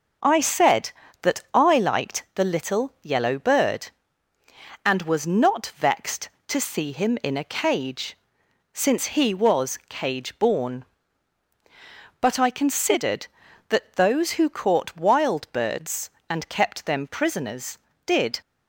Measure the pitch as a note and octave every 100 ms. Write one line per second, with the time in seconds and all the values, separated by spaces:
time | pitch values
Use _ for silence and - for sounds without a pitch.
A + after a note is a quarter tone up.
0 | _ _ C#4 D#4+ - - E4 A2+ - -
1 | - _ F3 - _ A#3+ D#4+ D4+ F3 G#2
2 | - - - - F#3+ E3 - G3+ C4+ _
3 | D#3 C3+ A#2+ C#3 B3 C4+ B2 G#2+ - _
4 | _ _ _ _ _ - - - - F#3+
5 | D#3+ D#3+ D#3+ G3 E4 G4+ - - C#3+ -
6 | - - - _ - C#4+ - - D3 C#3
7 | G#3 A#3+ - C#3 D#3 - D#4+ G#3+ C3 C3
8 | - - _ _ _ _ _ - - A#3
9 | - D4+ B3 F#3 A3+ D3+ C3 - _ -
10 | C#3+ C3 B2+ - A#3 F#3 B2 B2+ - _
11 | _ _ _ _ _ _ _ - - -
12 | - _ B3+ B3+ B3+ - C#4+ - - F#4+
13 | C3+ G#2 - _ - - _ G#3+ _ -
14 | F#3 C#4 E4+ - D#4 - G3+ F3 - E3
15 | F3 C4+ D4+ D#3 - B2 A2+ - D#3+ -
16 | - _ _ E3 - - G3+ - - C#3+
17 | C#3+ - D#4+ G3 A#2+ B2 - - _ _
18 | - E4+ A#2+ - _ _